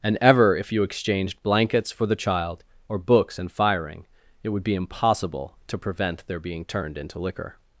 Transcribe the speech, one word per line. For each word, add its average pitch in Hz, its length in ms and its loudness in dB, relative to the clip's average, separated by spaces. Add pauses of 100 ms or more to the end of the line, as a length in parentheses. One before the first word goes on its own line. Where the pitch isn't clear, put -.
And 107 160 0
ever 120 360 8
if 92 160 -6
you 107 120 2
exchanged 98 600 -4
blankets 110 480 2
for - 140 -2
the 104 100 0
child 85 480 -2 (260)
or 107 80 -4
books 98 400 4
and 90 140 -8
firing 85 540 -2 (380)
it 110 60 -4
would 101 140 -2
be 104 120 0
impossible 90 800 -2 (140)
to 110 100 -6
prevent 92 500 -4
their 87 120 -8
being 85 260 -8
turned 80 320 -6
into 73 220 -10
liquor. - 360 -8 (240)